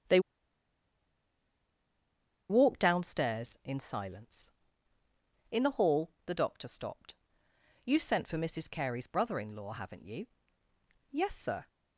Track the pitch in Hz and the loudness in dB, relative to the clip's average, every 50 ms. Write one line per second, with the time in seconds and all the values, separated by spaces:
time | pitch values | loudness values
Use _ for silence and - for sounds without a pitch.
0 | _ _ 185 185 - _ _ _ _ _ _ _ _ _ _ _ _ _ _ _ | _ _ 4 4 4 _ _ _ _ _ _ _ _ _ _ _ _ _ _ _
1 | _ _ _ _ _ _ _ _ _ _ _ _ _ _ _ _ _ _ _ _ | _ _ _ _ _ _ _ _ _ _ _ _ _ _ _ _ _ _ _ _
2 | _ _ _ _ _ _ _ _ _ - 196 240 277 262 - - - 175 175 180 | _ _ _ _ _ _ _ _ _ 2 6 6 6 6 4 4 2 4 4 4
3 | 175 - - - 143 120 110 113 120 - - - _ - 135 139 - - - 110 | 2 0 2 2 0 0 -2 0 0 0 0 0 _ -6 -2 0 0 0 0 -2
4 | 98 95 90 101 113 _ - - - - _ _ _ _ _ _ _ _ _ _ | -6 -8 -10 -14 -12 _ -4 -4 -4 -6 _ _ _ _ _ _ _ _ _ _
5 | _ _ _ _ _ _ _ _ _ _ - 226 254 294 - - 208 165 147 151 | _ _ _ _ _ _ _ _ _ _ -2 0 0 0 2 2 2 4 4 2
6 | 165 - _ _ _ - 175 170 147 - _ _ - 127 - - - - - _ | 0 -4 _ _ _ -6 -2 -2 -2 -2 _ _ -6 -4 -4 -4 -4 -8 -10 _
7 | - - - _ _ _ _ _ _ _ _ _ _ _ _ _ _ 240 269 311 | -18 -20 -20 _ _ _ _ _ _ _ _ _ _ _ _ _ _ 0 0 2
8 | - - 226 185 - - - 160 165 160 - 165 - - - 165 143 127 120 123 | 2 2 2 0 0 -2 -4 -2 -2 -2 0 0 -2 -2 -2 -4 -4 -4 -2 -4
9 | 123 - - 180 233 233 196 127 104 107 107 107 101 101 110 - 101 - - - | -6 -2 0 -2 0 0 -2 -6 -6 -8 -10 -12 -10 -10 -8 -10 -10 -10 -12 -16
10 | - 95 110 143 226 _ _ _ _ _ _ _ _ _ _ _ _ _ _ _ | -14 -12 -10 -10 -10 _ _ _ _ _ _ _ _ _ _ _ _ _ _ _
11 | _ _ - 285 370 403 - - - - 101 92 - _ _ _ _ _ _ | _ _ -4 -2 -2 0 0 -2 -2 -2 -4 -4 -8 _ _ _ _ _ _